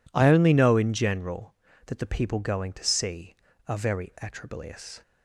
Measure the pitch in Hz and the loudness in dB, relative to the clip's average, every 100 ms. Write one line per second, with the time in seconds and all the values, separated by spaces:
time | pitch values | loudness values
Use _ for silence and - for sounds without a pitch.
0 | _ - 135 160 170 143 127 113 110 107 | _ 4 6 6 6 6 6 4 2 -2
1 | 110 95 90 87 107 _ _ _ - 123 | -2 -2 -6 -10 -12 _ _ _ -14 -10
2 | 113 - 113 110 101 98 95 - - - | -6 -4 -2 -4 -4 -4 -6 -6 -4 -4
3 | 101 85 90 _ _ _ - 107 110 95 | -4 -10 -16 _ _ _ -10 -4 -2 -4
4 | 90 - - - - 76 73 - - - | -8 -12 -14 -14 -14 -12 -12 -16 -18 -20
5 | _ _ | _ _